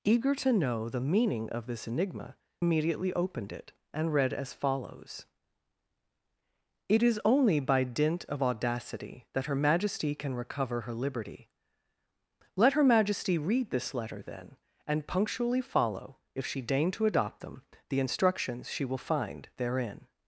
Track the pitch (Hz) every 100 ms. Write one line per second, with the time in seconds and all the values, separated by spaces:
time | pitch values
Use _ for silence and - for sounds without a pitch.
0 | - 233 262 277 269 226 135 117 113 120
1 | 135 190 240 117 110 120 117 117 - 123
2 | 190 123 - - _ _ 175 160 156 151
3 | 185 - 185 - 98 85 - _ _ 151
4 | 160 147 131 - 135 - 139 135 113 -
5 | - - - _ _ _ _ _ _ _
6 | _ _ _ _ _ _ _ _ _ 220
7 | 240 214 - 277 254 151 135 135 127 120
8 | 151 175 - 139 131 113 120 120 - -
9 | 110 - _ 135 131 139 147 170 202 -
10 | 151 147 143 123 120 - 127 120 123 113
11 | 135 127 101 - - _ _ _ _ _
12 | _ _ _ _ _ - 240 285 277 226
13 | 202 208 - 170 151 247 247 127 - 127
14 | 110 107 - 98 95 - _ _ - 151
15 | 151 180 208 - 240 254 - 147 117 98
16 | - - _ - - 135 120 139 170 -
17 | 214 160 107 - - 95 _ - _ 135
18 | 131 - 185 185 - 120 123 - 131 131
19 | - 151 104 76 - - 123 127 117 -
20 | - _